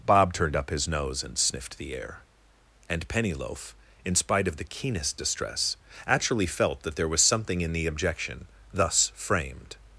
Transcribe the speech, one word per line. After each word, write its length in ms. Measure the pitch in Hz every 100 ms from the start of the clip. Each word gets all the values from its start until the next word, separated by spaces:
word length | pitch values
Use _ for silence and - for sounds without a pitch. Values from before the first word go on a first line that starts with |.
Bob 280 | - 98 92
turned 220 | - 78
up 140 | 71 71
his 180 | 76 80
nose 360 | 78 67 67
and 140 | - 62
sniffed 400 | - 65 - -
the 160 | 71
air. 300 | 64 52 - - _ _ _ _ _ -
And 180 | 85 -
Pennyloaf, 680 | 113 110 69 62 - - - - -
in 120 | 92
spite 320 | 87 - 101 98
of 100 | 76
the 60 |
keenest 540 | 82 - 135 92 76 -
distress, 600 | - - 53 - - - - - -
actually 400 | 131 - 117 90
felt 380 | - 98 69
that 120 | 82 78
there 120 | 80
was 140 | 80
something 400 | - 113 104 90
in 120 | 82
the 140 | 82 80
objection, 640 | 76 87 78 - 64 - - -
thus 400 | - 87 - -
framed! 640 | - - 95 67 - - - -